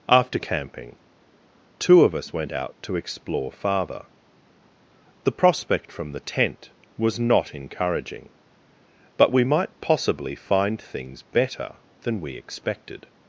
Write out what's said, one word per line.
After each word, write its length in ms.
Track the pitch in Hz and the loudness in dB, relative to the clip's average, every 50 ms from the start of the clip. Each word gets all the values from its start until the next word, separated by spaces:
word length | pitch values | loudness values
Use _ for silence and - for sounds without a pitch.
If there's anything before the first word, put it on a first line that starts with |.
| _ | _
After 320 | - 127 127 123 - - | 4 2 2 2 0 -6
camping, 600 | - - - 92 76 69 - - - 60 58 - _ _ _ _ _ _ _ _ _ _ _ _ _ _ _ _ _ | -6 -4 -4 -4 -4 -4 -8 -12 -14 -14 -14 -18 _ _ _ _ _ _ _ _ _ _ _ _ _ _ _ _ _
two 240 | - - 180 175 | 6 8 8 10
of 120 | 143 101 82 | 10 8 4
us 180 | 73 - - | -2 -6 -4
went 200 | - 82 78 69 | -4 -4 -4 -2
out 240 | 71 67 65 - - _ | -4 -6 -6 -6 -10 _
to 120 | - - 95 | -8 -4 -4
explore 560 | 87 - - - - _ - 82 71 67 - | -4 -4 -6 -14 -12 _ -4 -4 -4 -4 -4
farther. 560 | - - - 101 98 98 90 - - - - _ _ _ _ _ _ _ _ _ _ _ _ _ _ _ _ _ _ _ _ _ _ _ | -8 -4 -2 0 0 0 -2 -4 -6 -12 -12 _ _ _ _ _ _ _ _ _ _ _ _ _ _ _ _ _ _ _ _ _ _ _
The 80 | _ 135 | _ -4
prospect 600 | - - - 180 165 - - - 98 82 - - | 0 4 2 2 2 2 -2 -2 -2 -2 -2 -10
from 220 | - - 80 76 | -10 -10 -8 -8
the 80 | 71 69 | -8 -10
tent 500 | _ - - 135 123 90 65 _ - - _ _ _ _ _ | _ -6 0 0 0 0 0 _ -18 -20 _ _ _ _ _
was 220 | - 110 113 107 110 | -2 0 0 0 0
not 340 | 117 120 120 95 - - | 2 4 4 2 2 0
encouraging, 760 | - 71 69 - - - 92 90 87 76 65 - - 57 - - _ _ _ _ _ _ _ _ _ _ _ _ _ _ _ _ _ | -12 -12 -12 -12 -6 -4 -2 -2 -2 -2 -4 -6 -14 -14 -16 -20 _ _ _ _ _ _ _ _ _ _ _ _ _ _ _ _ _
but 160 | - - - | 2 2 4
we 120 | 123 131 123 | 6 2 4
might 380 | 127 147 170 185 - _ _ | 4 2 0 0 -4 _ _
possibly 540 | - - 156 143 - - 82 73 71 67 69 | 0 0 0 2 2 -2 -2 -2 -4 -8 -8
find 480 | - - - 98 95 98 104 110 110 | -10 -2 2 2 2 2 0 -2 -6
things 420 | - - - - 65 65 67 - - | -8 -10 -10 -10 -10 -10 -14 -16 -18
better 540 | _ - 117 131 127 - - 58 50 - - _ _ _ _ | _ 0 0 0 0 -4 -10 -10 -10 -12 -20 _ _ _ _
than 200 | - 120 113 98 | -6 -4 -4 -4
we 140 | 82 71 64 | -6 -8 -10
expected. 720 | 58 - - - - - 107 104 - _ - - - - _ _ _ _ | -10 -14 -16 -18 -6 -4 -6 -6 -6 _ -16 -16 -16 -16 _ _ _ _